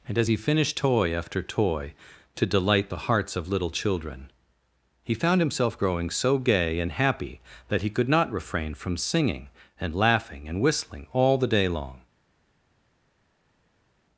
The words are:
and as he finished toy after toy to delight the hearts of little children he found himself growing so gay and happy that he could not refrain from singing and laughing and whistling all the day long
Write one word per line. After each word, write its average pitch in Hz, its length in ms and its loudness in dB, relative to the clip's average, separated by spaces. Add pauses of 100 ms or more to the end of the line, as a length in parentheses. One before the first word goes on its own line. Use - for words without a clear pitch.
and 104 100 0
as 113 120 2
he 113 80 4
finished 151 420 0
toy 107 360 2
after 85 280 -2
toy 78 520 -2 (420)
to 113 100 0
delight 98 440 2
the - 180 -8
hearts 107 300 0
of 87 120 -4
little 90 240 -2
children 78 580 -4 (760)
he 117 180 -2
found 180 180 2
himself 127 380 0
growing 87 340 0
so 135 300 0
gay 87 400 2
and 85 120 -2
happy 127 480 -2 (280)
that 101 160 0
he 104 80 -2
could 120 180 0
not 160 220 2
refrain 80 420 -4
from 90 240 -4
singing 85 520 -2 (300)
and 82 160 -4
laughing 101 540 0
and 87 100 -2
whistling 113 540 -2
all 131 240 4
the 127 100 0
day 98 200 4
long 69 340 -4 (2250)